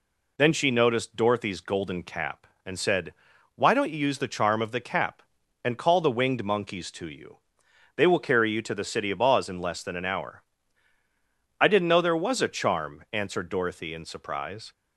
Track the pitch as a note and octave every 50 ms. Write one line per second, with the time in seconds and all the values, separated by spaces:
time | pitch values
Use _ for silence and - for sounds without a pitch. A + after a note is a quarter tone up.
0 | _ _ _ _ _ _ _ - C#3 D#3+ D#3 - - C#3 A#2+ A#2+ A#2 A#2+ A#2 A2+
1 | G#2+ - _ - A2+ A#2 B2 A2+ - G#2+ F#2 E2 _ - G2+ G2 G2 F2+ F#2 F2
2 | E2 - - E2+ D#2 D2 C#2+ _ _ _ _ _ _ F#2 F#2+ F2+ - A2+ G2+ F#2
3 | E2+ E2 _ _ _ _ _ _ _ _ _ - B2+ D#3+ A3 C#4 C#4+ F3 D3+ D#3
4 | C#3+ C#3+ C#3 - C3+ A#2 - - A2+ G#2 G#2+ A2 A2+ G#2+ A2+ B2 - - - F3
5 | C3 - - _ _ _ _ _ _ _ _ _ - B2 A#2+ - - E3+ F3 F#3
6 | D#3+ D3 A#2 A#2 B2+ C3 C3 A#2 G2+ G2+ G#2 G#2 G2 - G#2 F2+ E2 - - -
7 | - - - D#2+ C#2 - - _ _ _ _ _ _ _ _ _ _ _ _ -
8 | C#3+ F3+ F3 D#3 - - C3 A#2 A2 A2 G#2+ A2 G#2+ - - F#2+ F#2+ - - A#2
9 | G2+ G2+ G2 F2+ A#2+ C3+ C3 G#2 F2 - F#2 F2 F2 F2 E2 - - G2 F2 F2+
10 | F#2 F#2 F#2+ F2 C#2 A#1 - - _ _ _ _ _ _ _ _ _ _ _ _
11 | _ _ _ _ _ _ _ _ _ _ _ _ C#3 D#3+ G#3 G3 F3 E3+ E3+ F3
12 | E3+ E3+ E3 D#3+ F3 A#3 C4 G3+ D3+ - - - - A#2 F#2 E2 D#2 C#2+ D2 D#2+
13 | - _ - G#2+ G2+ F#2+ - G#2+ F2+ E2 G2+ F#2 F2+ F2 E2 - E2+ D#2+ D#2+ E2
14 | D#2+ - - D#2+ - - D2+ C#2 C#2+ D#2 F#2+ A2 - - _ _ _ _ _